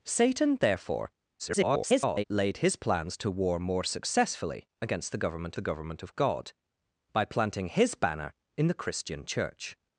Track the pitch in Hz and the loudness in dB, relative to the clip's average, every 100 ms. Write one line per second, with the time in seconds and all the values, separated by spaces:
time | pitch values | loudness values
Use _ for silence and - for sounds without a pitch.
0 | - - 247 254 302 277 110 92 - 64 | -4 2 4 4 2 4 2 2 -2 -4
1 | 53 _ _ _ - - 170 139 - 247 | -4 _ _ _ -4 0 2 2 4 4
2 | 131 98 104 101 101 95 185 190 120 90 | 4 0 0 2 2 2 0 0 0 0
3 | 80 - 107 92 92 87 90 92 87 - | 0 -4 -4 0 0 2 0 0 -2 -4
4 | - - 240 - 87 62 _ _ 113 95 | 0 2 2 -2 -6 -8 _ _ -4 -4
5 | - 107 95 82 85 - 95 78 78 80 | -4 -2 -2 -2 -6 -4 -4 -4 -6 -10
6 | 90 - 139 71 - _ _ _ _ _ | -10 -2 0 0 -6 _ _ _ _ _
7 | _ 110 104 123 107 98 90 175 240 - | _ -2 0 0 0 0 -2 2 2 2
8 | 87 78 73 _ _ - 160 175 - - | 0 0 -8 _ _ 0 0 2 -4 -6
9 | - 73 67 - 87 - - - _ | -6 -8 -4 -4 -4 -6 -14 -14 _